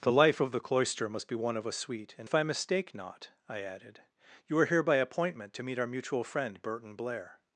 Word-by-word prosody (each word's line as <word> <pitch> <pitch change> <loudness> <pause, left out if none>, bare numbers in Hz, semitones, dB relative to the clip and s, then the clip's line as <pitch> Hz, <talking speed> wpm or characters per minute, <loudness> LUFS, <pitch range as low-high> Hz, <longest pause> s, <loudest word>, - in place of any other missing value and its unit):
"The 130 -3 +4
life 150 +4 +8
of 130 - +2
the 125 - -1
cloister 130 -2 +1
must 110 0 -7
be 120 - -4
one 115 0 -1
of 110 - -4
a - - -3
sweet 110 -4 -6
and 115 - -13
if 110 - -15
I 155 - +7
mistake 185 +5 0
not," 95 -2 -13 0.2
I 105 -2 -7
added, 95 0 -12 0.5
"you 155 - 0
are 160 - +8
here 170 0 +5
by - - +5
appointment 130 - -1
to 125 - -7
meet 130 0 -5
our 125 - +1
mutual 125 -1 -3
friend, 120 - -4
Burton 110 0 -8
Blair." 120 +2 -7
125 Hz, 240 wpm, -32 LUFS, 110-145 Hz, 0.5 s, life